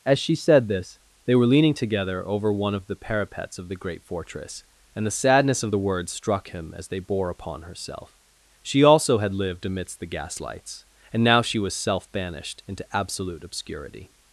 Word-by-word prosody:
As 135 0 +4
she 165 - +1
said 145 -7 +5
this 95 -3 -5 0.3
they 125 - +5
were 120 -1 +6
leaning 150 +4 +6
together 95 -7 -3
over 105 +1 0
one 100 0 -1
of 100 -2 -6
the - - -6
parapets - - -6
of 90 -1 -13
the 95 - -6
great 90 -3 -10
fortress, - - -11 0.3
and 110 - -4
the 105 - -2
sadness 135 +2 +4
of 110 - -4
the 105 - +1
words 95 -3 -2
struck 100 -3 -3
him 85 -3 -12
as - - -12
they 95 - -7
bore 95 0 -3
upon 85 - -11
herself. - - -13 0.5
She 140 +1 +4
also 155 -3 +7
had 100 -1 -2
lived 95 -2 -5
amidst 95 -2 -7
the - - -9
gaslights, - - -10 0.3
and 115 - -1
now 120 0 +7
she 115 -1 -1
was 95 -3 -3
self 100 -3 -2
banished 90 -7 -8
into 95 -1 -10
absolute 95 -4 -4
obscurity. - - -11
100 Hz, 195 wpm, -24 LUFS, 95-120 Hz, 0.5 s, also